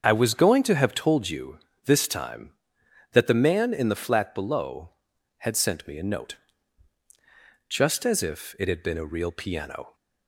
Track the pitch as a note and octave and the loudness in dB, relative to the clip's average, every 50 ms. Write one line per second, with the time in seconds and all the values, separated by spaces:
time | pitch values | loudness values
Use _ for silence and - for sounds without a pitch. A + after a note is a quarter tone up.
0 | - A2 A2 G#2+ B2 A#2 - - E3 G3 B3 C#4 C4 - G3 C#3 C#3 A2+ - - | 4 4 4 4 4 2 4 6 6 6 6 6 4 2 2 2 2 0 0 0
1 | - D#3+ D#3 C#3+ G2+ F2+ D#2+ C2 B1+ C2 - - _ _ _ _ _ - C#3+ C#3+ | 2 2 2 2 0 -4 -8 -8 -10 -12 -16 -20 _ _ _ _ _ 2 2 2
2 | - - - F#2 C2 B1 A#1+ A1 A1+ A#1+ _ _ _ _ _ _ _ _ _ _ | 2 -4 -6 -8 -8 -8 -12 -14 -16 -20 _ _ _ _ _ _ _ _ _ _
3 | _ _ - A#2+ - - A2+ A#2 C3 D#3 F3+ G#3 A#3 B3 A3+ C#3+ B2+ A2 G2+ - | _ _ 2 4 4 4 2 4 4 2 2 2 -2 -2 -2 -2 -2 -2 -2 -4
4 | - - A#2 A2 G2+ - - G2+ F#2+ G#2+ D3+ B2+ C#2+ C2 B1 C2+ D#2+ E2+ _ _ | -2 0 0 0 0 -2 -6 -8 -6 -4 -4 -4 -4 -6 -10 -12 -16 -18 _ _
5 | _ _ _ _ _ _ _ _ - A2+ A2 - - A2 F2 D#2+ - - C#2+ D2+ | _ _ _ _ _ _ _ _ -6 -4 -2 -2 -2 -2 -2 -6 -10 -14 -10 -8
6 | F2+ G2+ G#2 A#1+ - - - _ _ _ _ _ _ _ _ _ _ _ _ _ | -4 -4 -4 -6 -8 -12 -16 _ _ _ _ _ _ _ _ _ _ _ _ _
7 | _ _ _ _ _ _ _ - - - _ _ _ _ - - C3+ - - - | _ _ _ _ _ _ _ -20 -20 -20 _ _ _ _ 0 2 2 2 2 -2
8 | - B3 A3 - - D#2+ D2+ - - - - - G2 F2+ F2+ E2 - F2 E2 E2 | 0 0 0 0 -2 -4 -6 -8 -14 -18 -6 -4 -2 -2 -2 -2 -2 -4 -4 -4
9 | D#2+ D2+ E2 E2 E2+ F2 - - - G2+ F2+ D#2+ D2 C#2 - - - - _ _ | -6 -6 -4 -4 -4 -4 -6 -8 -8 -6 -6 -6 -6 -8 -12 -14 -14 -16 _ _
10 | _ _ _ _ _ | _ _ _ _ _